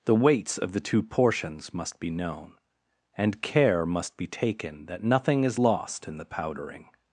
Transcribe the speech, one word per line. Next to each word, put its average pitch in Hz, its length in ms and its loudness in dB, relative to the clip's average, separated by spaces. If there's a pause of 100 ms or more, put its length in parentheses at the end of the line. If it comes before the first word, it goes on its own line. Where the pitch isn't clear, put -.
The 117 100 6
weights 123 420 4
of 104 140 -4
the 101 80 -2
two 107 240 2
portions 95 720 0
must 82 240 -8
be 87 100 -4
known, 82 440 -6 (640)
and 104 240 0
care 104 460 4
must 85 320 -4
be 90 80 -6
taken 78 640 -6
that 90 160 -10
nothing 131 400 2
is 123 160 0
lost - 500 0
in 78 100 -10
the 80 80 -10
powdering. 76 640 -8 (240)